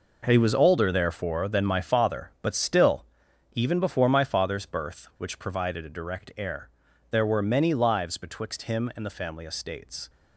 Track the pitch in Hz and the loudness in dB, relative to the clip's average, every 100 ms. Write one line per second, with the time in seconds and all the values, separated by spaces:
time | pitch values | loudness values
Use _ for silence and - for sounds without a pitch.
0 | _ _ - 123 113 120 160 165 98 90 | _ _ 4 6 6 4 4 6 4 2
1 | 85 - 87 80 98 104 98 92 - 123 | 0 -2 -4 -2 0 0 2 0 2 2
2 | 110 82 - _ - - - 180 139 71 | 2 -2 -12 _ -6 -4 0 4 4 4
3 | - _ _ _ _ 120 123 175 185 - | -8 _ _ _ _ -2 0 0 0 2
4 | 127 139 135 98 95 98 - 85 76 - | 4 4 2 0 0 -2 -4 -6 -6 -12
5 | - _ 92 - 101 92 90 85 80 78 | -20 _ -10 -8 -6 -4 -4 -4 -8 -10
6 | 82 90 - - 95 73 - _ _ _ | -8 -10 -10 -10 -8 -8 -14 _ _ _
7 | _ 113 107 107 101 127 165 139 117 104 | _ 0 2 2 2 2 2 2 2 2
8 | 87 - 90 - 110 - - 113 120 113 | -2 -8 -10 -10 -10 -8 -4 -2 -2 -6
9 | 104 - 85 80 80 - - 78 - - | -10 -6 -8 -8 -10 -10 -8 -10 -12 -16
10 | - _ _ | -16 _ _